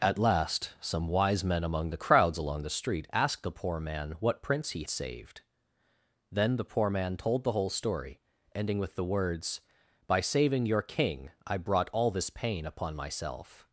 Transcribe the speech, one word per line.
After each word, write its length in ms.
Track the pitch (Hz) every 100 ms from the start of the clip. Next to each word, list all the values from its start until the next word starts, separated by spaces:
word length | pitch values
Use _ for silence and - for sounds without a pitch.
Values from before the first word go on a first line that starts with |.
At 140 | 98 95
last 560 | 113 87 82 - - -
some 260 | - 82 82
wise 360 | 92 98 101
men 200 | 92 85
among 280 | 82 80 80
the 60 | 78
crowds 420 | - 143 85 80
along 240 | 73 73
the 80 | 73
street 360 | - - 85 -
asked 300 | 110 143 -
the 100 | 92
poor 280 | - 92 82
man 320 | 80 76 76 80
what 220 | 113 -
prince 280 | - 143 151
he 140 | 85 73
saved. 540 | - 65 60 - - _ _ _ _ _ _ _ _ _
Then 260 | 101 110 127
the 80 |
poor 260 | 104 - 104
man 260 | 98 92 92
told 260 | 113 127
the 100 | 127
whole 180 | 107 95
story, 500 | - 117 85 67 - _ _ _
ending 220 | - 104 101
with 200 | 95 -
the 60 |
words, 600 | 90 98 92 85 - - _ _ _ _ -
"By 140 | 92
saving 460 | - 143 147 131 117
your 160 | 107
king, 480 | - - 127 76 - _ -
I 100 | 95
brought 320 | 87 92 90
all 220 | 110 117
this 180 | 92 -
pain 380 | - 117 92 78
upon 280 | - 82
myself." 720 | 76 69 - 85 62 - - -